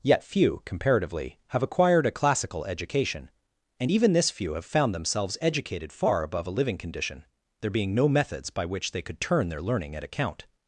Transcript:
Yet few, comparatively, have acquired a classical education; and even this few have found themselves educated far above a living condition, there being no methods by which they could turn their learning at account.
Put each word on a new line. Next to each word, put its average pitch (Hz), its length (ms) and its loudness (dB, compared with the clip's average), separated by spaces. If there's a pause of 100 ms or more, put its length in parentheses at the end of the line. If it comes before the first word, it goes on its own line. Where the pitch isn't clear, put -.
Yet 131 200 4
few, 131 420 2
comparatively, 85 800 0
have 123 140 0
acquired 175 440 4
a 113 60 4
classical - 540 0
education; 87 640 -4 (500)
and 127 120 0
even 214 240 4
this 165 180 4
few 82 220 -4
have 82 120 -4
found 135 300 2
themselves 92 460 -4
educated 127 500 -4
far 101 320 0
above 85 240 -4
a 90 40 -6
living 113 260 0
condition, 76 480 -8 (360)
there 107 100 -4
being 98 220 0
no 131 140 4
methods 135 420 0
by 90 160 -4
which 90 280 -6
they 90 80 -4
could - 180 -12
turn 131 300 0
their 76 120 -6
learning 85 340 -4
at 76 80 -6
account. - 440 -6 (220)